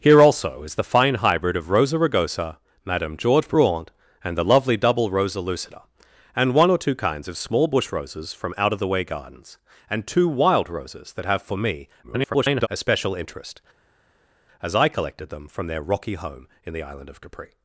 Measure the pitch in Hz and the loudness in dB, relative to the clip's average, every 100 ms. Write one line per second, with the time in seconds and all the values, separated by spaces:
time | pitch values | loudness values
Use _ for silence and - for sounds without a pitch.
0 | 147 147 147 139 82 65 76 - - 123 | 10 10 10 6 -6 -8 -8 -6 0 2
1 | 135 120 104 85 90 87 78 101 135 160 | 2 2 2 2 0 -2 2 2 2 0
2 | 160 107 82 - 82 78 _ _ - 87 | 2 2 0 -4 -8 -10 _ _ -6 -4
3 | 80 78 120 143 - 165 123 82 80 _ | -4 -4 2 2 2 2 4 2 -8 _
4 | _ _ 90 82 87 135 127 110 117 120 | _ _ -6 -2 4 4 4 2 2 2
5 | 110 95 98 98 90 90 - - _ _ | 0 0 -2 -4 -6 -6 -8 -18 _ _
6 | _ _ _ - 127 131 175 175 - 131 | _ _ _ -2 2 4 4 4 -2 -2
7 | 92 76 76 85 - 113 160 - - 85 | -4 -4 -10 -10 -2 0 2 0 -2 -6
8 | 71 - 82 - 90 87 104 101 95 95 | -8 -12 -12 -8 -8 -4 -4 -2 -4 -4
9 | 85 76 67 64 - - _ - _ 107 | -4 -8 -10 -20 -20 -20 _ -20 _ -8
10 | 107 180 175 131 165 147 87 85 67 - | -2 0 2 2 2 2 0 -8 -10 -16
11 | - - 98 98 - 98 110 76 69 _ | -14 -8 -2 -2 -2 -4 -4 -4 -12 _
12 | - 120 135 139 135 135 113 104 - 104 | -8 -4 0 0 0 0 -2 -2 -2 -2
13 | 98 90 85 - - - _ _ _ _ | -2 -6 -8 -12 -16 -20 _ _ _ _
14 | _ _ _ _ _ _ 87 98 151 - | _ _ _ _ _ _ -2 2 2 0
15 | 76 - 80 76 73 - 85 80 76 101 | -6 -8 -14 -12 -12 -8 -6 -6 -2 -4
16 | - 90 82 65 65 _ - 82 71 71 | -4 -8 -8 -12 -20 _ -10 -10 -10 -12
17 | 69 - - - 71 _ | -16 -18 -18 -18 -18 _